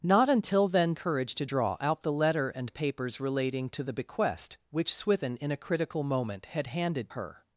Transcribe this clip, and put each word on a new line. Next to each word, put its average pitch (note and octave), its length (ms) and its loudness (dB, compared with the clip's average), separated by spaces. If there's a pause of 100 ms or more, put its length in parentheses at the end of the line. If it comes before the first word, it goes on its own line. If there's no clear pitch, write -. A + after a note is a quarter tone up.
Not G3+ 260 6
until G3+ 380 4
then E3+ 280 4
courage C3+ 400 -2
to D3 120 -2
draw B2 360 0
out D3+ 240 -2
the D#3 80 0
letter D3+ 380 2
and B2+ 240 -6
papers C3 460 -4
relating C3 500 -2
to - 120 -6
the B2+ 120 -4
bequest, B2+ 640 -4 (120)
which D#3+ 240 -2
Swithin D#3 440 0
in D3 120 -4
a C#3+ 80 -2
critical D#3+ 460 -2
moment B2 420 -2
had C#3+ 220 -4
handed D#3+ 420 -2
her. F#2 360 -8 (120)